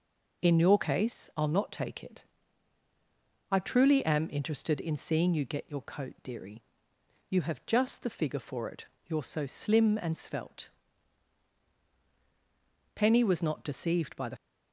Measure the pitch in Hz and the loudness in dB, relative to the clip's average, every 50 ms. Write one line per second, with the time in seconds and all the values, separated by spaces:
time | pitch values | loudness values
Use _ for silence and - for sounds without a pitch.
0 | _ _ _ _ _ _ _ _ - 175 170 165 165 180 202 202 - - 143 156 | _ _ _ _ _ _ _ _ 4 4 6 6 8 6 6 4 4 0 0 0
1 | 208 233 - - - - _ - 156 147 151 185 214 - - - 135 - - - | 0 -2 -2 -8 -16 -10 _ -2 0 2 2 0 0 -2 -6 -6 -6 -6 -6 -12
2 | - - - - - _ _ _ _ _ _ _ _ _ _ _ _ _ _ _ | -14 -14 -16 -18 -20 _ _ _ _ _ _ _ _ _ _ _ _ _ _ _
3 | _ _ _ _ _ _ _ _ _ _ 196 190 - - - 247 262 277 285 269 | _ _ _ _ _ _ _ _ _ _ -2 -2 -2 2 2 4 6 6 4 4
4 | - 165 151 151 160 - 147 143 139 - 151 - - - 151 - - 170 151 139 | 2 2 0 0 0 -2 -4 -4 -4 -4 -6 -6 -2 -2 -2 -2 0 -4 -4 -4
5 | - - 160 156 170 180 170 156 139 - - 143 - _ 147 139 - - - - | -2 0 0 2 2 2 2 0 -2 -2 -6 -8 -8 _ -10 -8 -8 -8 -8 -8
6 | 139 - - _ _ 139 123 113 - 101 104 113 _ _ _ _ _ _ _ _ | -8 -8 -10 _ _ -10 -8 -8 -10 -12 -14 -16 _ _ _ _ _ _ _ _
7 | _ _ _ _ _ _ 185 185 135 156 151 - _ - 214 240 262 247 - - | _ _ _ _ _ _ -2 0 0 0 -6 -6 _ 0 2 2 2 0 -6 -8
8 | - 233 - - 165 131 - 131 - - 135 123 113 101 - - - _ _ _ | -8 -8 -4 -2 -4 -2 -2 -6 -8 -6 -6 -6 -6 -6 -8 -12 -18 _ _ _
9 | _ _ 165 156 135 - - 160 147 135 - - - - 214 226 226 214 208 - | _ _ -4 -4 -4 -4 -4 -4 -4 -4 -6 -6 0 2 4 4 6 4 2 0
10 | - 165 160 - - - - 127 - - _ - - - _ _ _ _ _ _ | -2 -4 -4 -4 -6 -8 -8 -8 -8 -8 _ -16 -16 -16 _ _ _ _ _ _
11 | _ _ _ _ _ _ _ _ _ _ _ _ _ _ _ _ _ _ _ _ | _ _ _ _ _ _ _ _ _ _ _ _ _ _ _ _ _ _ _ _
12 | _ _ _ _ _ _ _ _ _ _ _ _ _ _ _ _ _ _ _ - | _ _ _ _ _ _ _ _ _ _ _ _ _ _ _ _ _ _ _ 0
13 | 214 214 226 240 247 202 180 - 170 151 156 - - - 135 - - 170 170 175 | 2 4 4 4 4 4 2 2 2 -2 -2 -2 -6 -8 -8 -4 -2 -2 0 0
14 | 151 - - - 131 117 123 - _ _ _ _ _ _ | -2 -4 -6 -8 -8 -8 -8 -12 _ _ _ _ _ _